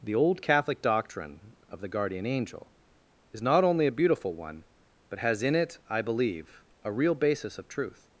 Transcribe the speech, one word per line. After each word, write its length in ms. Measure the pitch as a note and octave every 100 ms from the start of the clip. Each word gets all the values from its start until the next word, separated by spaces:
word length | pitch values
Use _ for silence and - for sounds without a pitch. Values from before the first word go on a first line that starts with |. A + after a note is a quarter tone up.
The 120 | A2
old 260 | A2 D#3+ F#3
Catholic 400 | - D3 C#3+ C#3
doctrine 720 | B2 A2 - - D2+ D2 G2+ A#2 _
of 100 | E2+
the 80 | G2
Guardian 380 | G#2 G2 F#2
Angel 460 | G#2+ C3+ A#2 - - _ _ _ _ _ _
is 100 | G#2+
not 220 | A#2+ D#3+
only 220 | F#3 E3+
a 60 | D3
beautiful 420 | A#2+ E3+ D#3 F#2+
one, 300 | E2 D#2+ D#2 - _ _ _ _
but 100 | G2+
has 240 | A#2 G#2+
in 100 | B2+
it, 240 | D#3+ E3 - _
I 100 | A2
believe, 640 | A2 A#2 B2 E2 D#2 - _ _
a 80 | A2
real 220 | G#2+ E3
basis 460 | D3+ D3 C#3+ G#2 -
of 80 | -
truth. 420 | - A#2+ - _ _